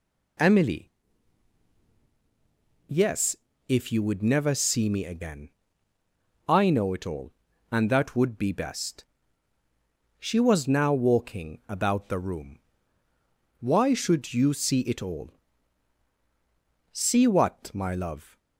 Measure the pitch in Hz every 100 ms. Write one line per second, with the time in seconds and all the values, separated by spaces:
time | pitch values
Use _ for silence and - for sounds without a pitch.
0 | _ _ _ - 165 208 135 76 - _
1 | _ _ _ _ _ _ _ _ _ _
2 | _ _ _ _ _ _ _ _ _ 143
3 | 208 - - - _ _ - 127 - 113
4 | 104 98 107 143 147 139 - 123 107 101
5 | 85 85 85 73 71 _ _ _ _ _
6 | _ _ _ _ - 175 196 139 98 92
7 | 90 73 65 _ _ _ _ 113 107 131
8 | 139 120 127 107 101 90 76 - - -
9 | _ _ _ _ _ _ _ _ _ _
10 | _ _ - 220 247 190 127 139 147 143
11 | 123 120 - 95 80 - - 98 101 101
12 | - 95 92 85 69 73 _ _ _ _
13 | _ _ _ _ _ _ 120 175 262 247
14 | - 165 - 120 139 143 - 131 120 117
15 | 95 78 64 _ _ _ _ _ _ _
16 | _ _ _ _ _ _ _ _ _ -
17 | - 240 247 185 104 _ - 98 92 92
18 | 87 76 - _ _